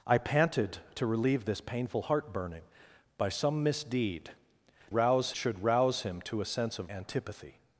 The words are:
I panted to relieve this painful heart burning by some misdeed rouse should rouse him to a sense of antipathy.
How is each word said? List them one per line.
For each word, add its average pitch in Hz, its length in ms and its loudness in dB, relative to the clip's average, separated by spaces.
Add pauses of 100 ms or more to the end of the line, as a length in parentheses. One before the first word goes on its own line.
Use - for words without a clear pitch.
I 120 120 6
panted 139 600 2 (160)
to 127 120 -2
relieve 113 380 2
this 104 160 -2
painful 120 420 -4
heart 151 300 0
burning 87 300 -6 (540)
by 101 120 0
some 147 340 0
misdeed 120 680 -2 (600)
rouse 123 440 2
should 104 260 -2
rouse 123 400 4
him 90 200 -4
to - 180 -4
a 95 60 -2
sense 117 320 -4
of 95 140 -8
antipathy. 98 760 -8 (180)